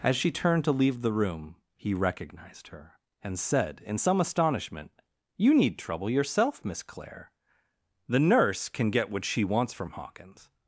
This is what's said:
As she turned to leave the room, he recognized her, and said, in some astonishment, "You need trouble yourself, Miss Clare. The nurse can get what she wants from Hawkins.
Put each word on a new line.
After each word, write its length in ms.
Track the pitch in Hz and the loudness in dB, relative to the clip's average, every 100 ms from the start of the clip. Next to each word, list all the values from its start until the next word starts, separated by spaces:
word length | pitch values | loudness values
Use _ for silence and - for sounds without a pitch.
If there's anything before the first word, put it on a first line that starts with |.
As 120 | 117 | 2
she 160 | 131 170 | 2 0
turned 320 | - 175 165 | 2 2 2
to 60 | 151 | 2
leave 300 | 135 135 123 | 2 2 2
the 120 | 117 | 0
room, 440 | 107 101 82 78 85 _ | 2 0 -2 -10 -16 _
he 180 | _ 107 | _ -4
recognized 760 | 92 92 - 76 87 - - - | 0 0 0 -12 -14 -18 -20 -18
her, 280 | 80 80 _ _ _ | -18 -20 _ _ _
and 180 | 101 92 | -8 -6
said, 420 | - 139 82 - | 0 0 0 -6
in 120 | - | -6
some 260 | 107 - 190 | -2 2 2
astonishment, 680 | 175 - 160 120 - 80 76 _ _ _ _ - | 0 2 2 0 -6 -12 -14 _ _ _ _ 2
"You 160 | 220 | 4
need 240 | 302 135 80 | 6 4 0
trouble 320 | - 82 101 | -6 -4 0
yourself, 540 | 127 139 - 254 - | 0 0 0 0 0
Miss 200 | 101 - | -8 -8
Clare. 500 | - - - - - _ _ _ _ _ _ _ - | -12 -14 -14 -16 -20 _ _ _ _ _ _ _ -2
The 120 | 123 | 2
nurse 500 | 160 254 117 95 - | 4 6 4 0 -8
can 220 | - 110 | 0 2
get 200 | 117 101 | 2 0
what 140 | 98 | -4
she 180 | 95 - | -2 -2
wants 280 | 101 107 123 | 2 0 0
from 180 | - 87 | -6 -10
Hawkins. 600 | - 71 - 92 98 - _ | -10 -14 -16 -20 -20 -20 _